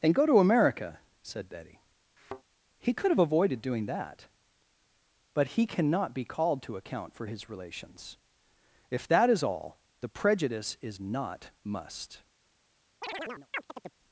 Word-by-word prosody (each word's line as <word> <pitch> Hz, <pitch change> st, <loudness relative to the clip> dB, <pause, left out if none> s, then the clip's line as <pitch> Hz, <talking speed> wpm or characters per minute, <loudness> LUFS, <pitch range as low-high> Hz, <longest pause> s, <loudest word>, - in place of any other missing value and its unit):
"And 160 Hz, +1 st, +5 dB
go 290 Hz, -, +6 dB
to 275 Hz, -9 st, +8 dB
America," 215 Hz, +6 st, +4 dB, 0.2 s
said -, -, -10 dB
Betty. -, -, -16 dB, 1.0 s
"He 245 Hz, -, +1 dB
could 390 Hz, +8 st, +1 dB
have 335 Hz, -, +5 dB
avoided 160 Hz, -, +4 dB
doing 115 Hz, -3 st, -2 dB
that -, -, -7 dB, 1.1 s
but 145 Hz, -2 st, +1 dB
he 230 Hz, -, +5 dB
cannot 180 Hz, -1 st, 0 dB
be 130 Hz, -, -4 dB
called 160 Hz, +1 st, -1 dB
to -, -, -9 dB
account 95 Hz, -, -9 dB
for 115 Hz, -, -9 dB
his 115 Hz, +1 st, -10 dB
relations. 90 Hz, -6 st, -12 dB, 0.7 s
If 125 Hz, 0 st, -4 dB
that 235 Hz, +9 st, +7 dB
is 225 Hz, -, +3 dB
all -, -, -4 dB, 0.2 s
the -, -, -7 dB
prejudice 140 Hz, -, 0 dB
is 110 Hz, -6 st, -10 dB
NOT 110 Hz, +8 st, -6 dB
must." 105 Hz, -2 st, -9 dB
145 Hz, 130 wpm, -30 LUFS, -, 1.1 s, to